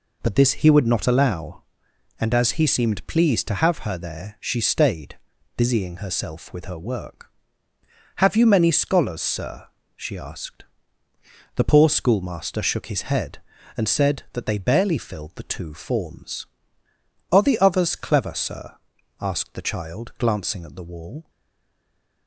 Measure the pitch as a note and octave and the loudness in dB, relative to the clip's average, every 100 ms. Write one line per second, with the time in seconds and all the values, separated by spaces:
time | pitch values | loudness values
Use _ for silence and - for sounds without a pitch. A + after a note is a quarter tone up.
0 | _ _ - A#2+ C3+ - D#3 D3 A#2 A#2 | _ _ 0 4 4 6 6 6 6 2
1 | - B2 C#3 E2+ D#2 E2 _ _ _ _ | 2 2 2 0 -6 -12 _ _ _ _
2 | _ _ A2+ A#2+ B2 - D#3 - A#2 G2+ | _ _ 0 2 2 2 0 2 0 0
3 | - E3 E3+ A2+ - G2 E3 E3 - F2+ | -2 2 2 0 -2 0 2 0 -6 -6
4 | E2+ D#2+ F2+ - - B2 - - C#3+ E2 | -8 -8 -12 -10 -6 -2 -2 2 2 2
5 | C#2+ - _ _ _ - A#2+ A#2 F2+ F2 | -10 -18 _ _ _ -2 2 2 -2 -6
6 | G2+ - F#2 D#2+ - F#2 - E2+ F#2 B2 | -6 -6 -6 -10 -10 -10 -8 -8 -6 -6
7 | - _ - _ _ _ _ _ _ _ | -8 _ -20 _ _ _ _ _ _ _
8 | _ - F#3+ G#3+ A3+ G3 E3+ D#3+ - F#3 | _ 0 2 6 6 6 6 2 2 2
9 | A2+ E2 - - C#2+ - - _ _ _ | 2 -4 -6 -6 -6 -10 -16 _ _ _
10 | - F#2+ C#2+ - - _ - _ _ _ | -10 -8 -10 -12 -14 _ -20 _ _ _
11 | _ _ _ - _ - B2 D3 D#3 - | _ _ _ -20 _ -2 4 6 6 4
12 | - G#2 F2+ F2 - A2 G2+ G#2+ - G2+ | 2 0 -2 -6 -6 -4 -4 -4 -6 -8
13 | - C#3 D2 - _ _ - - A2 - | -2 -4 -4 -10 _ _ -12 -4 -2 2
14 | C#3+ C#3+ - - A2+ G#2+ G2 C#3+ G3+ D3+ | 2 0 -6 -6 -4 -2 2 2 2 -2
15 | - E2 D#2 - - - E2 D#2 - A#2+ | -4 -10 -10 -12 -10 -8 -8 -10 -2 -2
16 | E2+ C2+ C2 - - _ _ _ _ _ | -2 -10 -12 -12 -12 _ _ _ _ _
17 | _ _ _ F#3+ G#3 B3 G3 F3+ F3 - | _ _ _ 4 4 4 4 4 -2 -4
18 | - C#3+ F#2+ - - F2 - _ _ _ | 0 0 0 -8 -8 -8 -12 _ _ _
19 | _ _ G2+ F2 - - - G2 E2 F2+ | _ _ -4 -4 -6 -8 -6 -6 -8 -10
20 | A#2 - A#2+ G#2+ - F#2 D#2+ E2 F2 E2+ | -12 -2 0 0 -4 -8 -10 -12 -12 -10
21 | E2 C3+ - _ _ _ _ _ _ _ | -10 -12 -16 _ _ _ _ _ _ _
22 | _ _ | _ _